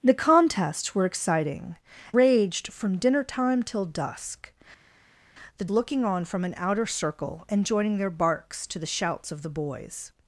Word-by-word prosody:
The 260 0 +7
contests 295 - +4
were 190 -2 +3
exciting 165 -2 -2 0.4
raged 240 -7 +4
from 195 -5 -2
dinner 270 +8 +3
time 255 -1 0
till 205 -4 -4
dusk, 160 - -8 1.1
the 200 - -4
looking 240 +5 0
on 180 -4 -1
from 180 +1 -4
an 180 - -5
outer 200 +5 0
circle 150 -2 -4
and 205 -1 +1
joining 210 0 +1
their 195 -1 -2
barks 165 -2 -2
to - - -7
the 165 - -7
shouts 170 +2 -3
of 155 -2 -9
the 165 - -8
boys. 145 -3 -8
195 Hz, 160 wpm, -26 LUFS, 165-230 Hz, 1.1 s, The